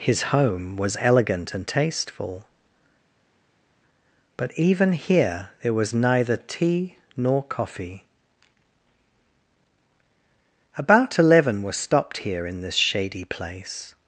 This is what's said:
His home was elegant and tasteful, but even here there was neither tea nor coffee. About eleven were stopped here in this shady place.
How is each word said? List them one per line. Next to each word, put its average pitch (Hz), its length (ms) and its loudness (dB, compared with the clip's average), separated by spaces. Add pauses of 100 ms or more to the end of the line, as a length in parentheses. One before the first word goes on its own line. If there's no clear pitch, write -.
His - 220 0
home 98 540 -2
was 98 200 -4
elegant 113 560 0
and 95 120 -6
tasteful, 107 800 -6 (1900)
but 127 180 -4
even 185 380 2
here 110 560 0 (120)
there 117 140 0
was 110 180 0
neither 120 440 2
tea 175 580 -2 (200)
nor 131 280 0
coffee. 95 640 -8 (2750)
About 180 420 4
eleven 156 440 6
were 98 100 -4
stopped - 460 -2
here 87 280 -4
in 90 140 -8
this 90 160 -6
shady 95 480 -2
place. - 680 -12 (140)